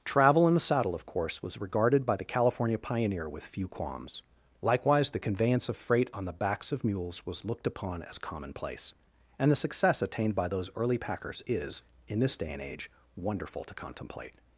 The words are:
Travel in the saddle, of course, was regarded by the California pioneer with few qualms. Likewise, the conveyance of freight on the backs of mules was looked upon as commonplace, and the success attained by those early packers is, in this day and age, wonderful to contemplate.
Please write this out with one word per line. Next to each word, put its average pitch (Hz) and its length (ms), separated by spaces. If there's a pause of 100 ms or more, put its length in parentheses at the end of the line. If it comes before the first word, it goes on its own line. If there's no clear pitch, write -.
Travel 147 440
in 170 80
the 165 40
saddle, 117 360
of 82 100
course, - 380
was 90 180
regarded 117 440
by 110 120
the - 80
California 117 520
pioneer 101 520
with 76 160
few 95 220
qualms. 65 560 (380)
Likewise, 139 500
the 104 80
conveyance 117 500
of 123 80
freight 120 360
on 98 120
the 90 80
backs 101 380
of 139 120
mules 92 420
was - 200
looked - 220
upon 87 360
as - 140
commonplace, 71 760 (460)
and 139 120
the 143 40
success - 460
attained 110 340
by 92 120
those 90 280
early 120 220
packers - 500
is, 85 360 (240)
in 107 120
this 131 180
day 78 140
and 69 100
age, - 300 (260)
wonderful 98 480
to - 100
contemplate. - 640 (180)